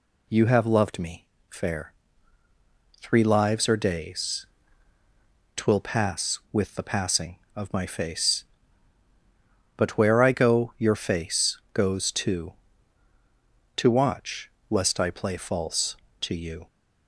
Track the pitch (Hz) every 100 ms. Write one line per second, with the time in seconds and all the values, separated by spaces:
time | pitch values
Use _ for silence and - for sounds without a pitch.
0 | _ _ _ 110 110 123 110 110 104 -
1 | 85 85 _ _ _ - 90 78 - _
2 | _ _ _ _ _ _ _ _ _ _
3 | - 117 110 104 104 110 - 110 104 85
4 | 82 92 - - - _ _ _ _ _
5 | _ _ _ _ _ - - 101 - 117
6 | 101 82 - - _ 110 95 - - 104
7 | 92 - 80 90 _ - 101 98 90 -
8 | 82 80 - - - _ _ _ _ _
9 | _ _ _ _ _ _ _ - 107 -
10 | 107 117 127 123 123 117 117 _ 110 104
11 | - 92 85 - - - _ - 98 95
12 | - - - 90 87 _ _ _ _ _
13 | _ _ _ _ _ _ _ - 127 120
14 | 135 - - - - _ _ 104 92 -
15 | 90 - 101 87 - 92 80 - - -
16 | _ _ - 87 82 80 - _ _ _